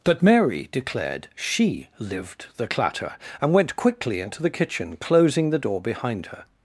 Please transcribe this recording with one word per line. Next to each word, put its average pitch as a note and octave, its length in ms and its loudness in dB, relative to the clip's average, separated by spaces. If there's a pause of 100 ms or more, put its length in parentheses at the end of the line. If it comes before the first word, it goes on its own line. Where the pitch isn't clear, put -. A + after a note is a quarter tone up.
But E3+ 200 2
Mary F3+ 480 4
declared D#2 640 -4
she - 540 -2 (100)
lived F#2 480 -8 (100)
the A2+ 120 -4
clatter - 500 -2 (240)
and D3 120 2
went F#3 240 4
quickly B2 440 0
into G2 220 -8
the E3 80 0
kitchen, F2 460 -4
closing E3 540 4
the D#3 80 0
door G2+ 220 -2
behind A2+ 460 -4
her. - 200 -16 (180)